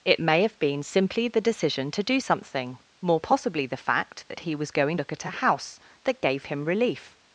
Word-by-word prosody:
It -, -, +5 dB
may 160 Hz, +1 st, +5 dB
have 220 Hz, +1 st, +1 dB
been 145 Hz, -4 st, 0 dB
simply 195 Hz, +9 st, +1 dB
the 225 Hz, -2 st, +1 dB
decision 155 Hz, -11 st, 0 dB
to 205 Hz, -, -1 dB
do 260 Hz, +6 st, +2 dB
something, 135 Hz, -, -2 dB, 0.2 s
more 170 Hz, -3 st, +3 dB
possibly 245 Hz, -, +1 dB
the -, -, -8 dB
fact -, -, 0 dB
that -, -, -10 dB
he 165 Hz, -2 st, -4 dB
was 150 Hz, -1 st, -5 dB
going 150 Hz, +3 st, +2 dB
look 145 Hz, -1 st, -4 dB
at 155 Hz, -, -7 dB
a -, -, -6 dB
house, -, -, +1 dB, 0.3 s
that 260 Hz, -1 st, -1 dB
gave 135 Hz, +1 st, +1 dB
him 145 Hz, -1 st, -5 dB
relief. 210 Hz, +9 st, -1 dB
165 Hz, 215 wpm, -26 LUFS, 145-220 Hz, 0.3 s, It